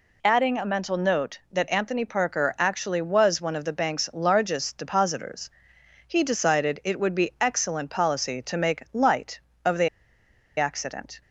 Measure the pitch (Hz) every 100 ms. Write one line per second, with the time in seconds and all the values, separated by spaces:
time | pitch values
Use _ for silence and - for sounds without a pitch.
0 | _ _ 208 240 254 247 196 196 190 185
1 | 185 170 135 - _ 180 170 190 214 247
2 | 233 202 175 160 143 - 180 190 202 175
3 | 165 208 214 165 170 156 151 151 160 156
4 | - 165 170 202 202 147 - - 151 190
5 | 190 156 - - - _ _ _ _ -
6 | _ 339 277 233 165 151 147 147 190 180
7 | 196 180 175 _ 247 - - 160 143 -
8 | 170 143 - 127 - 170 165 160 - 226
9 | 262 156 - - _ _ 180 170 165 _
10 | _ _ _ _ _ - 147 - 139 -
11 | - - _